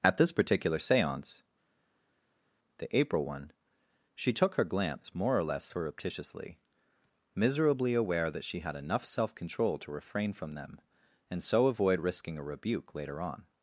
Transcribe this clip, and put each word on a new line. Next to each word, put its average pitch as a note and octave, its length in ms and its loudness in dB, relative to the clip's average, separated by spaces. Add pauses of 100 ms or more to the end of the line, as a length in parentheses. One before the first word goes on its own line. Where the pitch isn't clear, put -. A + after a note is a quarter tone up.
At - 140 6
this F3 140 6
particular F#2+ 480 2
séance, D2 600 2 (1400)
the - 180 -8
April G2 300 2
one, C#2+ 260 -10 (640)
she - 180 0
took F#3 220 2
her A#2+ 80 2
glance F2 520 -2
more A2 220 0
or F2 60 2
less D2 220 -2
surreptitiously, - 920 -6 (760)
miserably C3 600 2
aware F2 360 2
that D2+ 140 -6
she - 160 -6
had D#2+ 160 -6
enough D2+ 300 -2
self - 280 -2
control F2 460 -2
to - 120 -12
refrain G2+ 420 -4
from D#2 180 -8
them C#2+ 280 -12 (520)
and F2+ 100 -4
so A#2+ 260 4
avoid F#2+ 340 4
risking E2 380 -4
a D2 60 -8
rebuke D2 520 -6
later D2 260 -6
on. - 240 -8 (180)